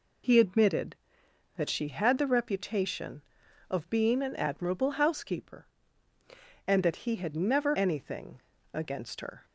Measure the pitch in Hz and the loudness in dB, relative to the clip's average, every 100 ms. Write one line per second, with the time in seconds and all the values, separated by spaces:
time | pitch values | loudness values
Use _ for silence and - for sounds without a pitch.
0 | _ _ - 233 196 220 214 160 - - | _ _ 4 6 6 4 4 2 -4 -12
1 | _ _ _ _ _ - 147 - 147 131 | _ _ _ _ _ -6 -4 -4 -6 0
2 | 214 262 277 247 240 196 - 214 190 - | 0 2 2 0 0 -6 -2 -2 -2 -4
3 | - 147 _ _ _ _ _ 175 - 226 | -10 -12 _ _ _ _ _ -6 -2 0
4 | 220 254 269 - 147 143 175 185 269 277 | 2 2 -2 -2 -4 -2 -4 0 -2 2
5 | 302 311 - 170 - - _ _ _ _ | 0 0 -6 -6 -6 -20 _ _ _ _
6 | _ _ _ - - - - 196 175 - | _ _ _ -20 -20 -10 2 4 4 0
7 | - 214 175 151 196 277 294 294 190 151 | -4 -4 -4 -2 0 2 2 0 0 -2
8 | - 120 - 127 _ _ _ 160 156 139 | -6 -10 -10 -18 _ _ _ -8 -4 -6
9 | - - - - _ | -8 -10 -12 -14 _